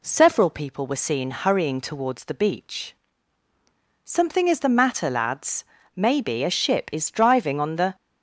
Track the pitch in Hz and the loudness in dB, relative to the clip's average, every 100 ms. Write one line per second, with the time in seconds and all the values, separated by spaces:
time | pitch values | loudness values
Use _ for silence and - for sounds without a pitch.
0 | - - 320 285 180 - 143 - 135 139 | -8 4 6 6 0 0 -10 -6 -6 -4
1 | - 143 131 131 196 196 151 131 - 147 | -2 -2 -4 -2 0 2 0 -2 -6 -6
2 | 131 123 - 139 208 123 - - - _ | -6 -6 -10 -2 0 -2 -10 -14 -14 _
3 | _ _ _ _ _ _ _ _ _ _ | _ _ _ _ _ _ _ _ _ _
4 | - - 339 370 359 330 269 240 254 - | -4 0 2 2 2 2 2 2 2 0
5 | 147 123 113 135 - - - _ _ - | -2 0 -2 -4 -6 -8 -10 _ _ -2
6 | 214 294 220 117 151 - - 226 - 156 | 0 0 -2 -2 -2 -2 0 -2 -2 -6
7 | - - 233 262 160 143 151 160 185 - | -4 2 4 4 2 -2 -2 0 -2 -4
8 | _ _ | _ _